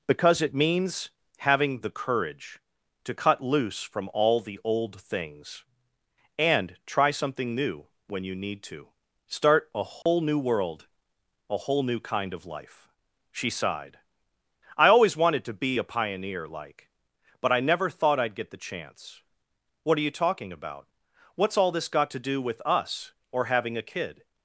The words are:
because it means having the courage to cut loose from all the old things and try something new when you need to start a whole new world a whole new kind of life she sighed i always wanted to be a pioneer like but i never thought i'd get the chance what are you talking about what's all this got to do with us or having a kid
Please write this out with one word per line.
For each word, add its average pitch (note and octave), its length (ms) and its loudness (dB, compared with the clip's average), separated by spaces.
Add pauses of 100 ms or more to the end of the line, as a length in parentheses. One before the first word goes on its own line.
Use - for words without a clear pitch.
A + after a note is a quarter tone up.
because E3+ 340 4
it C3 140 -2
means E3+ 540 0 (300)
having C#3 420 2
the G#2 100 -4
courage - 720 -4 (440)
to - 100 -6
cut D3 300 2
loose B2+ 400 -2
from F#2+ 320 -8
all A2+ 260 4
the G2+ 240 -10
old A2 360 -2
things D2+ 640 -8 (720)
and A#2+ 380 0 (100)
try C#3+ 240 2
something C3 460 -4
new G2+ 300 -4 (220)
when F#2+ 160 -6
you F#2+ 120 -6
need G2+ 280 -8
to D2 260 -16 (380)
start D3+ 460 2
a G2+ 100 -2
whole E3+ 380 0
new D3+ 160 0
world G#2 480 0 (640)
a G2+ 80 -2
whole C#3 260 0
new A#2+ 160 -2
kind G2 320 -4
of F2 140 -10
life D2+ 440 -14 (420)
she - 180 -4
sighed D2+ 480 -4 (800)
i D3+ 100 8
always G#3+ 280 8
wanted D#3+ 300 2
to A2+ 80 -6
be C3 260 -2
a G#2+ 60 0
pioneer G2 600 -4
like D2+ 440 -14 (500)
but A#2+ 120 0
i B2 80 4
never E3+ 300 2
thought D3 300 2
i'd A2 160 -2
get G#2 140 -8
the - 160 -16
chance - 560 -14 (600)
what D#3 140 2
are D3+ 100 -2
you C#3 40 -4
talking E3 400 -2
about D2 360 -12 (480)
what's G#3 220 2
all F#3 140 4
this D#3+ 160 -4
got D3 240 0
to C3 80 -6
do C3+ 200 -2
with A#2+ 260 -4
us - 480 -2 (180)
or B2 140 0
having A#2 320 0
a A2 100 -8
kid B2+ 380 -8 (200)